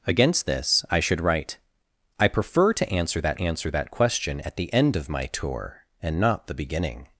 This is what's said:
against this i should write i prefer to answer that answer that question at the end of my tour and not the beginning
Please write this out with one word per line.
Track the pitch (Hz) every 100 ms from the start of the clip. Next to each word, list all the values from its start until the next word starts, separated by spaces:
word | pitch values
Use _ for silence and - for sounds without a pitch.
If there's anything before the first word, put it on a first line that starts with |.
| -
against | 92 139 175
this | - 67 71 - -
i | 85
should | - 82
write | 85 80 - - _ _ _ _ _ -
i | 104
prefer | - - 165 196
to | 226 -
answer | 90 85 85
that | 78 69
answer | 87 80 80
that | 73 65
question | - 120 - - 69
at | - -
the | 87
end | 117 147 92
of | 69
my | 69 65
tour | - 71 64 50 - _ _
and | 82 80
not | 113 110 -
the |
beginning | - 69 78 82 60 65